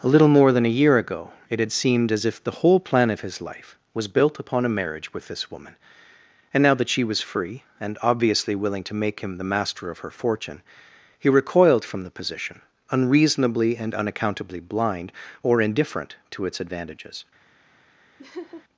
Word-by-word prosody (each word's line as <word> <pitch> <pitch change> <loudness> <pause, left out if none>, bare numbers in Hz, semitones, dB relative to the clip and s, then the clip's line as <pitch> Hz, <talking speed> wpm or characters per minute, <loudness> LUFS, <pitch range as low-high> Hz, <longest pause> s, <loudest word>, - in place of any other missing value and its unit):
A - - 0
little 155 +3 +8
more 140 -2 +8
than 125 -2 +3
a 115 +2 0
year 145 -3 +7
ago 110 - -4 0.2
it 115 - -3
had 110 -1 -1
seemed 120 -2 +2
as 110 +1 0
if 115 - -3
the - - -6
whole 180 +3 +6
plan 125 -9 +2
of 105 - -6
his 95 -3 -9
life - - -14 0.2
was 110 -2 -4
built 145 +9 +2
upon 125 -1 -2
a 115 -3 0
marriage 80 -5 -6
with - - -11
this - - -8
woman; - - -17 0.8
and 140 - +3
now 140 -1 +7
that 120 -3 -2
she 130 - +1
was 110 -5 -1
free, - - -6 0.2
and 105 +1 -8
obviously 115 -3 +1
willing 100 -1 -4
to 105 - -9
make 105 0 -3
him 95 -4 -9
the 95 - -9
master 100 +1 -3
of - - -15
her - - -11
fortune, - - -5 0.6
he 140 - +2
recoiled 135 0 +5
from 100 - -8
the 90 - -12
position, - - -8 0.3
unreasonably 130 -3 +2
and 110 -1 -6
unaccountably 105 -3 -4
blind 95 0 -4 0.3
or 120 -2 +3
indifferent 110 +8 -2 0.2
to - - -6
its - - -7
advantages. 85 -3 -11
115 Hz, 180 wpm, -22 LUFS, 105-130 Hz, 0.8 s, little